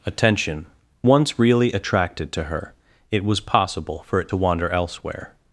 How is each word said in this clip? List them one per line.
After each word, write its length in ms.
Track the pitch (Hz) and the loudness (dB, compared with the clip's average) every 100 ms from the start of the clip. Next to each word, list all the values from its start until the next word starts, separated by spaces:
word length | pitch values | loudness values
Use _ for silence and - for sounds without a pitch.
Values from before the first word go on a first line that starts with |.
Attention 600 | - - 113 101 - 78 82 _ _ _ | -8 2 2 2 -4 -8 -10 _ _ _
once 340 | 120 143 151 - | 4 4 4 2
really 320 | 117 120 120 | 4 4 2
attracted 600 | 98 - 101 87 - 76 | -2 0 0 0 -4 -6
to 140 | - | -6
her, 280 | 76 78 - _ _ _ _ | -4 -6 -8 _ _ _ _
it 120 | 107 | -2
was 160 | 101 101 | 0 -2
possible 640 | - 113 92 - 78 80 - | 0 0 0 -4 -10 -12 -4
for 120 | 98 | -4
it 100 | 85 | -2
to 100 | 95 | -2
wander 320 | 92 85 85 | 0 0 0
elsewhere. 640 | 90 85 - 80 78 - _ _ | -2 -4 -6 -10 -10 -14 _ _